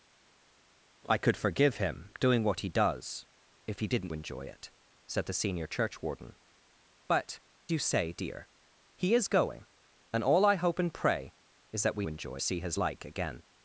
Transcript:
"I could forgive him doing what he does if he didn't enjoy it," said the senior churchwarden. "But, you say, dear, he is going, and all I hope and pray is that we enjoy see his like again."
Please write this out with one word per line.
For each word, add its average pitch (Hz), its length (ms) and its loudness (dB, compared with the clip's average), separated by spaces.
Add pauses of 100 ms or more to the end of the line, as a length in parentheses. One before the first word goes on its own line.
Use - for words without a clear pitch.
(1080)
"I 110 100 4
could 113 200 4
forgive 127 400 2
him 80 420 -4
doing 123 240 4
what 104 180 2
he 95 80 -2
does 85 560 0 (420)
if 104 120 -6
he 107 80 0
didn't 90 260 -2
enjoy 73 300 -6
it," - 280 -12 (360)
said - 200 -2
the 95 60 -4
senior 90 340 -2
churchwarden. 78 680 -4 (720)
"But, - 340 -2 (300)
you 160 80 0
say, 87 340 0
dear, - 360 -8 (480)
he 185 180 2
is 240 140 2
going, 120 380 2 (460)
and 113 100 0
all 160 220 6
I 202 100 6
hope 175 240 0
and 175 140 0
pray 78 400 0 (400)
is 107 100 -4
that 104 140 2
we 101 100 0
enjoy 71 320 -6
see 85 220 -2
his 87 180 -2
like 87 300 -2
again." 78 380 -6 (200)